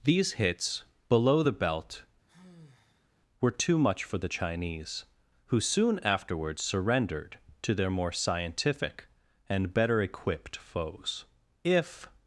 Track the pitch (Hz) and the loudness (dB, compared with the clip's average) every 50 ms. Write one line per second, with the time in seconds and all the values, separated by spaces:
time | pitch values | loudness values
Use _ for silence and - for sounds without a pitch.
0 | - 147 165 185 190 - - - 110 90 87 - - - - - - _ _ _ | 4 4 4 4 2 0 0 0 0 0 0 0 -4 -4 -4 -6 -10 _ _ _
1 | _ _ 123 113 117 127 143 160 156 143 104 - 98 85 80 80 - - - - | _ _ 4 6 6 6 4 4 4 2 0 2 0 0 0 -2 -6 -10 -18 -20
2 | - _ _ _ _ _ _ 170 185 180 175 170 160 143 127 _ _ _ _ _ | -20 _ _ _ _ _ _ -20 -20 -20 -20 -20 -20 -20 -20 _ _ _ _ _
3 | _ _ _ _ _ _ _ _ - 123 - - - - 170 160 143 107 95 - | _ _ _ _ _ _ _ _ 0 0 2 0 2 2 4 6 6 4 2 0
4 | - - - 92 - 90 - - 95 85 85 85 87 85 82 80 76 - - - | -4 -6 -4 -4 -4 -4 -4 -4 -4 -2 -2 -4 -4 -4 -6 -8 -10 -10 -12 -12
5 | - _ _ _ _ _ _ _ _ _ 131 113 - - - 196 220 240 220 - | -14 _ _ _ _ _ _ _ _ _ 0 0 2 2 2 2 2 2 2 0
6 | - 104 98 95 - - 90 80 78 78 78 - - - - 95 92 110 120 131 | 0 0 0 0 -2 -4 -4 -4 -4 -4 -6 -6 -6 -2 -2 0 2 2 2 2
7 | 120 85 82 76 73 - - - _ - - _ - - 107 90 95 95 95 92 | 0 -2 -4 -6 -8 -12 -20 -20 _ -20 -20 _ -2 -2 0 0 0 0 0 0
8 | 87 85 - - - 110 87 87 87 85 82 - - 147 139 - - - - - | -2 -2 -2 -2 -2 -2 -2 -2 -2 -4 -6 -2 -2 -2 -2 -2 -6 -8 -8 -14
9 | - _ _ _ _ _ _ _ _ _ 98 95 95 90 - 113 113 117 117 110 | -20 _ _ _ _ _ _ _ _ _ 0 0 0 0 2 2 2 4 2 0
10 | 101 92 - - - 101 85 - - - - - - - - 87 82 80 90 - | 0 -2 -4 -6 -4 -4 -4 -4 -8 -16 -16 -16 -16 -8 -6 -6 -6 -6 -10 -10
11 | - - - - - _ _ _ _ _ _ _ _ 170 180 175 156 - - - | -10 -10 -10 -10 -16 _ _ _ _ _ _ _ _ 2 2 2 0 -2 -14 -18
12 | - - - _ _ | -20 -20 -20 _ _